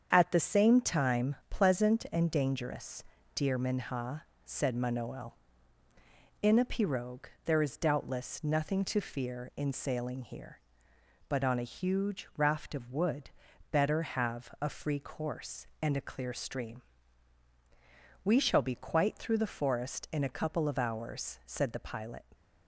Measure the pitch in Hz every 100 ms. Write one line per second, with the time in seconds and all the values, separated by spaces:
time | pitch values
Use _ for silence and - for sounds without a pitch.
0 | _ 180 170 170 - 202 220 247 - 170
1 | 131 120 127 143 _ - 190 185 214 220
2 | - 170 165 151 135 135 123 117 - -
3 | - _ _ - 139 127 127 127 - 123
4 | 120 147 - _ - - 139 120 123 120
5 | 117 131 117 _ _ _ _ _ _ -
6 | - - - _ 208 220 247 - 190 127
7 | 123 123 - - - 156 147 - 156 147
8 | - 127 - - 151 156 156 190 196 214
9 | - - 123 123 127 - 143 - - 123
10 | 123 131 117 123 117 - _ _ _ _
11 | _ _ _ 139 131 123 123 - 180 190
12 | 202 196 - - 147 156 - 139 120 135
13 | 170 139 - - - _ - 147 143 156
14 | 165 - 120 120 - - 147 - 151 143
15 | - - 156 113 - - - - 151 139
16 | - - 123 120 - 135 113 120 _ _
17 | _ _ _ _ _ _ _ - - -
18 | - - 190 240 - 160 127 123 - 160
19 | 202 - - 220 214 - 139 120 127 -
20 | - 151 139 - 160 180 147 135 120 113
21 | 117 120 - - - - 135 117 - 113
22 | 113 123 - - _ _